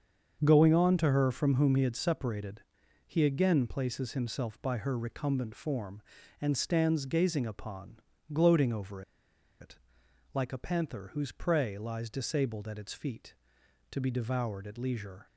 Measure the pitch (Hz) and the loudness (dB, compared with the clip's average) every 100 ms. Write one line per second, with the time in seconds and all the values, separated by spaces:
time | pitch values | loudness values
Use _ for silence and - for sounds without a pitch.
0 | _ _ _ _ 147 151 160 160 180 185 | _ _ _ _ 6 8 8 6 4 4
1 | 160 135 131 - 143 131 147 135 131 120 | 4 4 2 2 2 4 4 2 0 -2
2 | - 160 127 104 101 107 _ _ _ _ | -4 -2 -4 -4 -8 -12 _ _ _ _
3 | _ 170 147 139 185 160 120 - 127 - | _ 0 0 2 4 4 2 -2 -4 -4
4 | 131 135 120 - 117 - 131 120 117 123 | -4 -2 -4 -4 -6 -4 -4 -4 -2 -4
5 | 113 - 147 139 113 107 156 131 98 104 | -4 -4 -2 -2 -2 -6 -4 -4 -6 -10
6 | _ - - _ 147 139 - 170 160 160 | _ -20 -20 _ -2 -2 0 2 2 0
7 | 135 160 180 151 117 104 117 95 95 113 | 0 0 0 0 -4 -6 -10 -10 -12 -18
8 | _ _ _ 147 170 165 127 113 95 98 | _ _ _ 4 6 6 4 0 -4 -10
9 | 95 _ _ _ _ _ - - _ _ | -12 _ _ _ _ _ -20 -20 _ _
10 | _ _ _ 135 131 131 - 170 165 107 | _ _ _ -4 -4 -6 -2 -2 -2 -6
11 | 95 147 143 - - 160 120 101 113 113 | -8 -6 -6 -4 0 2 0 -4 -6 -4
12 | 117 139 - 147 131 107 104 107 101 - | -6 -6 -4 0 0 -2 -8 -10 -10 -8
13 | 143 110 - _ _ _ _ _ _ 143 | -6 -8 -14 _ _ _ _ _ _ -4
14 | 131 123 117 127 117 98 101 113 127 120 | -2 -2 -2 -2 -2 -4 -8 -6 -4 -4
15 | 101 95 - | -6 -14 -18